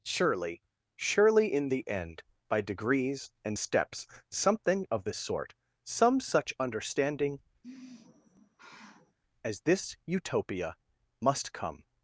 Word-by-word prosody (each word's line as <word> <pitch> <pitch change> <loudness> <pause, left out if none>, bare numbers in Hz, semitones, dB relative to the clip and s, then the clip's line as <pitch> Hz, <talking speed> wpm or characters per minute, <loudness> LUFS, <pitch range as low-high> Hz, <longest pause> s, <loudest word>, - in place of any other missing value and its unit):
Surely, 85 - 0 0.3
surely, 215 0 +6
in 140 -1 +1
the 130 0 -1
end, 85 -5 -5 0.2
by 110 - +2
degrees, 125 +7 -1
and 105 -1 -3
steps, - - 0 0.2
something 195 -2 +2
of 110 -4 -2
this - - -4
sort, - - -4 0.3
some 230 - +5
such 160 - +1
understanding, 140 +4 -1 2.0
as 110 -2 -4
this 180 +5 +2
Utopia 185 +2 -2 0.5
must - - +1
come. - - -8
140 Hz, 105 wpm, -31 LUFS, -, 2.0 s, surely